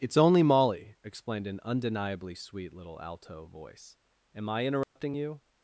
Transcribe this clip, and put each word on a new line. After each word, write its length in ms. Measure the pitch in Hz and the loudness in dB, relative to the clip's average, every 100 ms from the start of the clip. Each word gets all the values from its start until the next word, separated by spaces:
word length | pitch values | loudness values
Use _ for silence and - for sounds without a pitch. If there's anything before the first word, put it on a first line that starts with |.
"It's 160 | 123 151 | 2 6
only 240 | 160 180 | 8 8
Molly," 540 | 156 135 131 87 95 - | 8 6 4 0 -10 -16
explained 420 | 110 - - 107 | -16 -12 -8 -6
an 140 | 101 98 | -6 -10
undeniably 720 | 110 123 117 107 101 98 92 | -4 -4 -2 -2 -4 -6 -10
sweet 400 | 87 - 101 90 | -14 -14 -12 -12
little 260 | 82 85 80 | -14 -16 -14
alto 460 | 82 85 - 80 | -14 -14 -14 -16
voice. 520 | 82 80 67 - - _ _ _ _ | -16 -18 -18 -20 -20 _ _ _ _
"Am 160 | 101 107 | -10 -6
I 160 | 110 | -4
interrupting 500 | 127 139 135 _ 147 | -2 -2 -4 _ -8
you?" 280 | 143 147 151 _ _ | -6 -8 -12 _ _